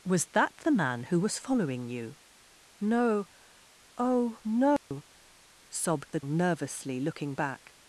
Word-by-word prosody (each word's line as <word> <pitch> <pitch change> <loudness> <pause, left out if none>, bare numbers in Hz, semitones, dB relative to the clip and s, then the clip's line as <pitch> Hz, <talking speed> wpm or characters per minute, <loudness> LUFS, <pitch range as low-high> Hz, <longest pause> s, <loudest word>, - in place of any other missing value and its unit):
"Was 185 -2 +2
that 305 - +3
the 330 - +1
man 125 - +2
who 175 +2 +2
was 205 +1 +1
following 145 - -1
you?" 120 -2 -8 0.6
"No 215 -1 +2 0.7
oh, 245 -2 +2
no," 230 - +2 0.7
sobbed 155 -3 -1
the 160 -3 -3
nervously 145 -4 -1
looking 150 -1 -4
back. - - -5
175 Hz, 120 wpm, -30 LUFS, 140-230 Hz, 0.7 s, that